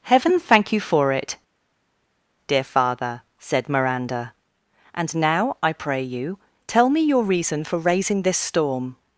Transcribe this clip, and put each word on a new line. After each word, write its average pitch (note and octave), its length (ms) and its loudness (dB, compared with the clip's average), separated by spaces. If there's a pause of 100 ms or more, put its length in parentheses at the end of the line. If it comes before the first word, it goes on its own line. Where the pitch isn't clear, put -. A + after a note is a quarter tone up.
"Heaven E4 340 4
thank G#3+ 320 2
you G#3+ 80 2
for C#3+ 320 2
it, - 260 -6 (1120)
dear C3+ 160 0
father!" B2 600 -2 (140)
said - 300 -2
Miranda. B2+ 640 -2 (640)
"And D#3+ 200 -6
now, D#3+ 480 0
I D#3+ 120 0
pray C3+ 280 -4
you, C3 380 -6 (280)
tell A#3+ 200 4
me D4+ 140 2
your C4+ 240 2
reason E3+ 400 -2
for E3+ 160 -4
raising F#3 420 0
this F3+ 160 0
storm." B2+ 600 -4 (200)